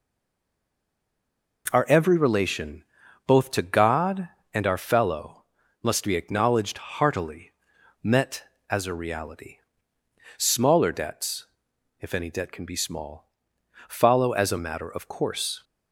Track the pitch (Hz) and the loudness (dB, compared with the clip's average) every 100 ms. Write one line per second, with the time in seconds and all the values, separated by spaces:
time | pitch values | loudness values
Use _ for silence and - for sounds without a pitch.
0 | _ _ _ _ _ _ _ _ _ _ | _ _ _ _ _ _ _ _ _ _
1 | _ _ _ _ _ _ - 123 123 156 | _ _ _ _ _ _ 0 0 4 4
2 | 160 175 143 107 92 - 78 76 _ _ | 6 4 4 2 0 -4 -8 -12 _ _
3 | - _ - 131 131 - 90 107 107 135 | -20 _ 4 4 4 -4 0 4 6 4
4 | 185 196 180 _ _ 107 101 92 - 117 | 0 -4 -10 _ _ -2 -2 -2 2 2
5 | 104 78 78 - _ _ _ _ 117 107 | 2 -4 -10 -20 _ _ _ _ -2 -2
6 | 104 85 - 101 117 120 101 - - - | -2 -4 -2 0 2 2 -2 -10 -14 0
7 | 147 101 80 76 - _ _ _ _ _ | 0 0 -8 -12 -20 _ _ _ _ _
8 | 104 123 135 - - _ _ 101 92 85 | 2 2 0 -10 -16 _ _ -4 -4 -8
9 | 82 80 78 76 - - _ _ _ _ | -6 -8 -10 -14 -20 -20 _ _ _ _
10 | _ _ - - - - 127 170 95 78 | _ _ -20 -4 -2 2 4 4 2 -2
11 | 78 - - - - _ _ _ _ _ | -8 -8 -10 -10 -14 _ _ _ _ _
12 | - 92 85 92 87 - 87 87 - 82 | -8 -6 -6 -8 -8 -10 -10 -8 -6 -8
13 | 73 76 _ _ _ _ _ - - - | -12 -16 _ _ _ _ _ -20 -18 4
14 | 117 127 123 101 98 95 82 80 85 - | 4 6 2 0 0 -2 -6 -8 -8 -10
15 | - - 139 - - - _ _ _ | -12 -6 -6 -4 -8 -8 _ _ _